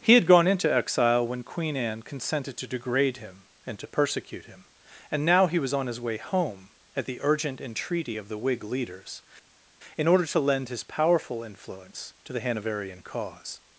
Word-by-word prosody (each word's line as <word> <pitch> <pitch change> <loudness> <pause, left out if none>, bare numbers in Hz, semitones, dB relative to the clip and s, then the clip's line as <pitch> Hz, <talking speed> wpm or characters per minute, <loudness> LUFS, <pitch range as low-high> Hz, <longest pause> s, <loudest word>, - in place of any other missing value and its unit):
He 230 +1 +10
had 245 - +7
gone 175 -1 +9
into 185 -5 +3
exile 120 -1 +3
when 125 +1 -5
Queen 155 +2 -4
Anne 115 -3 -3
consented 135 +1 -5
to 125 - -5
degrade 125 +1 0
him 95 -4 -16 0.2
and - - -7
to - - -11
persecute - - -2
him, - - -20 0.5
and 150 -1 -1
now 180 +4 +7
he 175 0 0
was 135 -2 -1
on 135 -1 -1
his 120 -1 -6
way 115 -2 -3
home 110 - -3 0.3
at - - -2
the 130 -2 -7
urgent 150 -2 0
entreaty 130 +1 -4
of 105 -1 -8
the 110 - -6
Whig 125 +1 -2
leaders, 105 -5 -6 0.8
in 155 - +1
order 180 +1 +6
to 155 - +1
lend 135 -3 0
his 125 - -5
powerful 155 -7 +1
influence 95 -3 -12
to - - -12
the - - -3
Hanoverian 105 -6 -4
cause. - - -8
130 Hz, 185 wpm, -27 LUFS, 115-155 Hz, 0.8 s, He